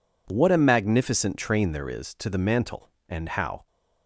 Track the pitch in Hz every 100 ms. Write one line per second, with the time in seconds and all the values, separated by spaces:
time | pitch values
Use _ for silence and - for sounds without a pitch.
0 | _ _ - 101 180 175 143 120 101 117
1 | - 117 104 - - 107 98 76 67 58
2 | - - 104 92 95 120 - - _ _
3 | _ 82 82 - 80 - _ _ _ _